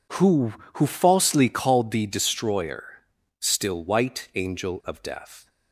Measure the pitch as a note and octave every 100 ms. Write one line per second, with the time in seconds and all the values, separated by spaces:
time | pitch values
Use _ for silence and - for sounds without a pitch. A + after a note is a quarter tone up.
0 | _ - F#3+ D#3+ A#2 - - - D3 -
1 | F3+ F#3 - D3 B2 - C3 B2+ A2+ A2+
2 | G#2 G2+ - - A2+ G2+ D#2+ B1 - -
3 | _ _ _ _ - - G#2 E2+ E2 G#2+
4 | B2+ - - - F#2+ F2+ F#2+ F2+ - D#2+
5 | - C2+ - - _ _ _